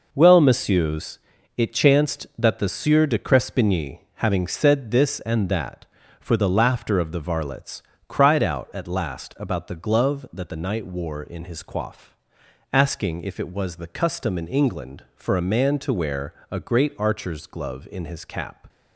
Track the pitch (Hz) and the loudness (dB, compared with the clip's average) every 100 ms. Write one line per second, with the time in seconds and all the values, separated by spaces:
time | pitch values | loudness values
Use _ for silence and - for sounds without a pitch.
0 | _ - 170 180 139 123 - 92 80 78 | _ 6 8 10 8 4 2 2 2 -2
1 | - - _ _ _ - 117 - 143 139 | -6 -18 _ _ _ -4 -2 4 4 4
2 | 147 - - - 113 - 98 - 151 151 | 2 -6 -14 0 0 2 -4 -2 2 4
3 | 156 117 - 131 - - 107 90 71 80 | 4 0 2 2 2 0 2 2 -2 -10
4 | _ - 113 98 90 - 147 147 120 120 | _ -4 0 0 -2 2 2 2 2 0
5 | 143 - - 113 95 90 67 - - _ | 2 -2 -2 -2 0 -2 -4 -12 -20 _
6 | _ _ - 113 98 98 120 123 - 98 | _ _ -2 0 2 4 2 0 0 0
7 | 82 82 78 82 73 58 - - _ _ | 0 -4 -4 -4 -4 -8 -14 -20 _ _
8 | _ - 143 156 101 69 - 98 90 92 | _ 2 4 4 0 -2 -6 -10 -4 -4
9 | 80 65 - - 90 90 - 85 107 110 | -4 -8 -16 -14 -6 -6 -6 -8 0 2
10 | 131 143 139 95 85 80 90 110 95 90 | 2 -2 -10 -12 -8 -6 -4 -6 -6 -6
11 | 82 73 73 82 80 82 - 90 62 - | -6 -8 -10 -12 -10 -12 -8 -8 -8 -14
12 | - _ _ _ _ _ _ 135 139 - | -20 _ _ _ _ _ _ 0 0 0
13 | 95 80 98 - 87 92 95 85 85 - | -4 -4 -6 -6 -6 -4 -6 -6 -12 -4
14 | 170 - 113 90 82 135 139 85 64 71 | -4 -2 -4 -4 -2 0 0 -2 -12 -16
15 | _ _ - 95 90 113 135 143 - 101 | _ _ -2 0 0 0 0 -2 -2 -2
16 | 76 69 73 _ _ 98 - 117 147 - | -2 -4 -6 _ _ -10 -2 0 0 0
17 | 107 104 90 78 - 85 69 65 71 92 | -2 -2 -4 -8 -10 -8 -8 -8 -10 -10
18 | 80 82 - - 76 - - _ _ | -8 -10 -10 -10 -10 -14 -20 _ _